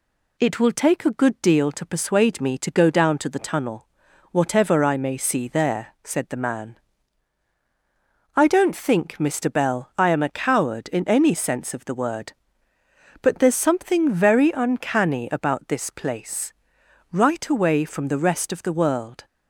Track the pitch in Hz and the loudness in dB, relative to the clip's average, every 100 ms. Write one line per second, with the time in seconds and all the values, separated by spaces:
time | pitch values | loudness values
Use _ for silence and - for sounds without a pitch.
0 | _ _ _ _ 233 - 233 - 294 359 | _ _ _ _ -2 2 0 2 2 2
1 | 311 - 269 - 185 151 143 - 175 175 | 0 2 0 2 2 4 2 -4 -8 -6
2 | - 196 226 - 135 131 - - 170 170 | 0 2 2 0 -4 -4 -2 2 4 4
3 | 160 147 175 143 - 156 123 110 _ _ | 2 0 -4 -8 -6 -6 -6 -10 _ _
4 | _ _ _ 180 170 214 214 160 147 139 | _ _ _ -2 0 0 2 2 2 0
5 | 135 131 - 131 123 156 151 110 113 _ | -4 -4 -4 -4 -2 0 0 -2 -8 _
6 | - 151 123 127 123 113 110 113 _ _ | -8 -6 -6 -4 -4 -4 -10 -18 _ _
7 | _ _ _ _ _ _ _ _ _ _ | _ _ _ _ _ _ _ _ _ _
8 | _ _ _ - 302 381 381 - - 202 | _ _ _ 2 4 4 2 0 0 0
9 | - - 147 - 151 147 135 127 127 - | 0 -4 -2 -2 -2 0 0 -2 -6 0
10 | 185 160 147 - - 254 139 110 - 180 | 2 2 0 -4 0 2 0 -4 -4 -4
11 | - 240 311 180 - 123 - 127 - 123 | 0 2 4 2 -2 -4 -6 -12 -8 -4
12 | 123 110 110 _ _ _ _ _ _ _ | -4 -4 -10 _ _ _ _ _ _ _
13 | _ - 254 - 254 - - 359 - 349 | _ -2 -2 4 2 4 0 0 0 0
14 | 311 180 202 233 294 269 247 247 - 226 | 2 4 4 4 2 2 -2 -2 -2 0
15 | 180 131 120 151 147 135 - 139 - - | 0 -2 -4 -4 -2 -2 -4 -6 -6 -8
16 | 147 113 - - - _ _ _ _ _ | -6 -6 -10 -10 -10 _ _ _ _ _
17 | _ 175 254 339 - 269 175 151 156 - | _ 0 2 0 -4 0 2 0 -2 -6
18 | 143 139 175 165 - 180 185 160 160 127 | -4 0 -2 -2 -6 -6 -6 0 0 0
19 | 113 123 _ _ | -6 -18 _ _